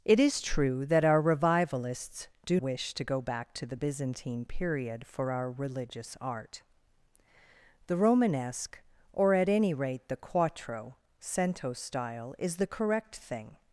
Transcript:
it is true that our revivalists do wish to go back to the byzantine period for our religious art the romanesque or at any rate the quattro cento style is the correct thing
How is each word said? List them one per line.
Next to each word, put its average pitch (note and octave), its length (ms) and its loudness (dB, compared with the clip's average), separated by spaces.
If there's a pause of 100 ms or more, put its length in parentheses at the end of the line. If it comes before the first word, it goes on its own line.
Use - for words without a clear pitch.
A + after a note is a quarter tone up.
it G#3+ 160 6
is C#4 220 4
true C3+ 460 2
that D#3+ 180 6
our D#3 160 6
revivalists D3+ 1040 0 (180)
do F3+ 160 2
wish C3 320 -6
to C#3 100 -6
go C3+ 160 0
back A#2+ 360 -4
to B2+ 100 -6
the B2+ 100 -8
byzantine C3 680 -4
period B2 640 -4
for C3 260 -4
our B2+ 180 -2
religious B2+ 680 -8
art B2 420 -10 (1200)
the F3 100 0
romanesque F#3+ 840 2 (340)
or G3 200 4
at F#3 140 4
any G3+ 240 4
rate C3 360 -4
the C3 100 -4
quattro B2+ 760 -2 (220)
cento F3+ 540 -2
style A#2+ 680 -8
is E3+ 200 -4
the G3 80 2
correct G#3+ 500 -4
thing A2+ 400 -10 (180)